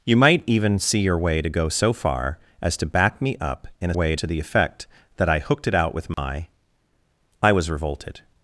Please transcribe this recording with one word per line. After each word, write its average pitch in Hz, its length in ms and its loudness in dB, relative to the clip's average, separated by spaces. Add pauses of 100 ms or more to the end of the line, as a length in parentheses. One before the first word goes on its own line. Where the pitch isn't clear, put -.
You 117 140 4
might 151 300 6
even 104 320 2
see - 200 0
your 95 180 2
way 80 260 0
to 82 60 -2
go 80 200 0
so 110 240 2
far 65 460 -4 (200)
as 87 180 -2
to 92 100 -4
back - 340 0
me 135 180 -4
up - 280 -6 (120)
in 87 120 -4
a 85 40 -2
way 82 260 0
to 80 100 -8
the 80 140 -4
effect - 480 -2 (300)
that 90 100 2
I 78 100 2
hooked 147 300 -2
it 95 60 0
out 85 200 0
with - 160 -8
my?" 71 380 -6 (920)
I 107 100 4
was 85 180 2
revolted. 76 520 -6 (220)